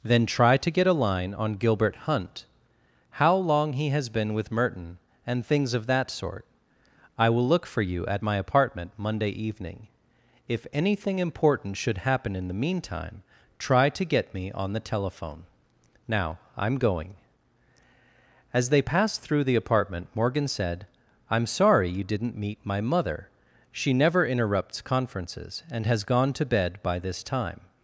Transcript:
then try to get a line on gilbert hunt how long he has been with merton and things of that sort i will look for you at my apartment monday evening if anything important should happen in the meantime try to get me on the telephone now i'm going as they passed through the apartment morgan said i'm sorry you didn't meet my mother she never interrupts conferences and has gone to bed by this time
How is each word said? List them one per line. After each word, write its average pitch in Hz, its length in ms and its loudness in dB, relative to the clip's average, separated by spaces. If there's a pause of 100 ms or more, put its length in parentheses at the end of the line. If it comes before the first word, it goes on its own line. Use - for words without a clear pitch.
then 117 220 4
try 123 320 4
to - 140 -2
get 180 160 2
a 180 100 4
line 95 380 0
on 107 220 -2
gilbert 107 380 2 (120)
hunt 113 380 -4 (640)
how 165 240 4
long 156 380 2
he 143 160 -2
has 135 200 0
been 107 240 0
with 107 180 -2
merton 92 460 -2 (300)
and 123 180 -2
things 139 300 0
of 110 100 -2
that 127 240 0
sort - 380 -8 (720)
i 113 100 6
will 120 180 4
look 170 200 2
for - 160 0
you 87 240 -2
at 101 160 -2
my 107 160 0
apartment 92 580 0
monday 104 340 -2
evening 104 580 -8 (600)
if 117 240 -4
anything 190 480 0
important 143 560 2
should 107 220 -2
happen 123 360 0
in 92 140 -4
the 90 60 -4
meantime 104 720 -4 (340)
try 135 320 4
to 185 160 -4
get 143 280 0
me 92 180 -6
on 98 200 -4
the 110 80 -2
telephone 87 640 -6 (640)
now 90 320 -2 (160)
i'm 120 220 -2
going 95 380 0 (1400)
as 123 160 0
they 143 120 6
passed 170 400 0
through 147 220 0
the 127 120 2
apartment 95 600 0
morgan 131 320 0
said 90 380 -4 (440)
i'm 113 160 2
sorry 143 440 4
you 92 160 -4
didn't 107 320 -4
meet 104 260 -6
my 101 160 -2
mother 110 480 -2 (420)
she - 220 -2
never 156 340 4
interrupts 110 540 -2
conferences 92 920 -6
and 117 160 -4
has 110 180 0
gone 127 300 2
to 151 120 -2
bed 92 360 0
by 90 180 -2
this 92 220 -6
time 101 380 -6 (240)